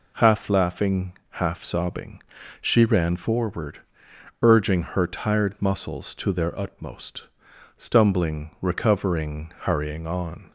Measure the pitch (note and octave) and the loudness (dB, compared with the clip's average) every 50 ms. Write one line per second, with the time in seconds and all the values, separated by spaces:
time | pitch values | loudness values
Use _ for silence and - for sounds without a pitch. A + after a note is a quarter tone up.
0 | _ _ _ - A#2+ A2+ G#2+ - - - G2+ G2 F2+ F2 - - G#2 G2 F#2+ F#2 | _ _ _ 4 4 4 4 2 0 0 2 2 2 0 0 -2 -2 0 0 -2
1 | F#2 F2+ - _ _ _ - - F2 E2 E2+ - - - - F2 F2+ F2 F2 - | -2 -6 -10 _ _ _ -6 -4 -4 -4 -4 -6 -8 -4 -4 -2 -2 -2 -4 -8
2 | - - - - _ _ - - - - - - - - - A#2+ A#2 A2 A2+ F2+ | -12 -12 -16 -20 _ _ -20 -20 -20 -20 -20 -10 -6 0 4 4 4 6 4 2
3 | E2+ E2+ F2 - - - A2+ A#2+ A#2 G#2+ - E2+ D#2 C#2+ - - _ _ _ _ | 2 0 -2 -2 -2 -2 -2 -2 -2 -4 -6 -8 -8 -8 -12 -14 _ _ _ _
4 | - - - - - - _ _ - A#2 A2+ A2+ - - F#2+ F2+ E2 - - F#2+ | -20 -20 -20 -20 -20 -20 _ _ 6 8 8 8 6 4 2 2 0 0 0 0
5 | F2+ - - - - G#2+ G#2+ G#2+ G#2 G2 - _ G#2 G2 G2 - - E2 D2+ C#2 | 0 0 -2 -4 -2 0 0 0 0 -2 -2 _ 0 0 0 -2 -4 -8 -8 -8
6 | - - - - - G#2 F#2 F2+ E2 E2+ - - G2 - _ _ E2+ C#2 A#1+ - | -8 -10 -10 -4 -2 -2 0 0 0 -2 -2 -4 -8 -8 _ _ -12 -12 -10 -10
7 | - - _ - - _ _ _ _ - - - - - _ _ - - - A#2 | -12 -12 _ -12 -18 _ _ _ _ -20 -20 -20 -20 -20 _ _ -6 2 4 4
8 | G#2+ G#2 F#2 F#2 F2 D#2+ D#2 D2+ D2+ D2+ _ _ - F2+ F2 - - A#2 G#2 F#2+ | 4 6 4 2 0 0 -2 -6 -8 -12 _ _ -4 -4 -4 0 2 2 2 2
9 | - F#2+ F2 D#2+ D#2 D2+ D2 D#2 D#2 D#2 - - - - E2+ D2 D2+ D2 D2+ D#2+ | 2 -2 0 0 -2 -4 -6 -8 -8 -10 -14 -8 -4 -2 -2 -2 -2 -4 -6 -8
10 | D#2+ D#2+ F2 F2+ F2 E2 D#2 - - - | -6 -4 -4 -4 -4 -6 -8 -12 -16 -20